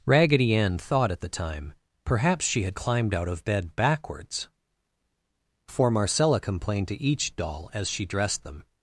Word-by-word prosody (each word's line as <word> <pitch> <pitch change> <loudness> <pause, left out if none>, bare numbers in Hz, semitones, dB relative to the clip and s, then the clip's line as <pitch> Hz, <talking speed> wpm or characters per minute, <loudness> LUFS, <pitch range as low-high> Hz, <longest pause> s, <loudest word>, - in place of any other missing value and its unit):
Raggedy 140 -6 +6
Ann 100 -5 +1
thought 130 -7 +1
at 85 - -6
the 90 - -9
time 75 -5 -7 0.3
"Perhaps 175 -1 +2
she 120 - +2
had 95 +1 -5
climbed 120 -2 -1
out 85 -2 -1
of 90 -2 -6
bed 100 -5 -2
backwards!" 155 +1 -1 1.2
For 125 -2 +2
Marcella 115 +7 +3
complained 100 +1 -3
to 100 - -7
each 140 0 0
doll 80 0 -7
as 100 -5 -3
she 105 - -2
dressed 100 +2 -2
them. - - -15
105 Hz, 165 wpm, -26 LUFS, 90-125 Hz, 1.2 s, Raggedy